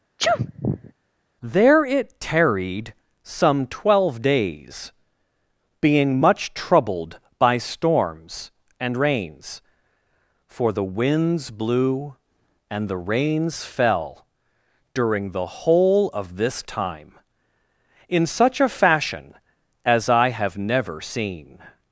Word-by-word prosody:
There 255 - +6
it 260 -1 -3
tarried 110 - 0 0.3
some 140 -6 +1
twelve 185 - +1
days, 95 - -2 0.9
being 140 -3 +3
much - - +3
troubled 85 -2 0 0.2
by 125 -1 +4
storms 90 - -2 0.3
and 125 -1 -3
rains, 125 - -3 0.9
for 115 -3 -2
the 100 -2 -3
winds 145 - -1
blew 130 +5 -2 0.5
and 105 0 -5
the 95 -2 -5
rains 150 - -2
fell - - -1 0.7
during 110 -5 -1
the 90 -1 -5
whole 185 - +3
of 95 -3 -9
this 115 +4 -2
time, - - -8 0.9
in 170 -2 +2
such 250 - +2
a 270 - +5
fashion 160 -8 +1 0.5
as 120 -1 +3
I 120 +1 +5
have 100 -5 -4
never 100 -6 -2
seen. 95 - -8
125 Hz, 100 wpm, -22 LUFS, 105-160 Hz, 0.9 s, There